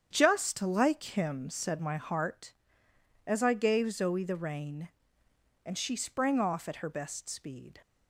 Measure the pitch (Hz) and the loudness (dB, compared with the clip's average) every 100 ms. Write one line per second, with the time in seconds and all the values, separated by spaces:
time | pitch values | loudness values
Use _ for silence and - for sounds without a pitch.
0 | _ - 302 403 - - 190 185 269 302 | _ 6 6 6 -2 -2 -2 4 4 2
1 | - - 160 139 131 - - 160 160 151 | -4 -2 -2 -4 -8 -6 -4 -2 -2 -4
2 | - 165 165 - - _ _ _ _ _ | -2 -2 -2 -4 -20 _ _ _ _ _
3 | _ _ - 208 247 233 220 220 226 208 | _ _ -4 2 2 4 4 4 2 0
4 | 185 180 185 180 165 147 147 147 165 _ | 0 0 -2 -2 -4 -4 -6 -8 -12 _
5 | _ _ _ _ _ _ - 185 - 240 | _ _ _ _ _ _ -8 -6 -4 -4
6 | - - 269 269 196 165 - - 165 151 | -4 0 2 4 2 0 -6 -6 -6 -6
7 | 143 - - - 151 127 123 - _ _ | -6 -10 -10 -10 -10 -12 -14 -20 _ _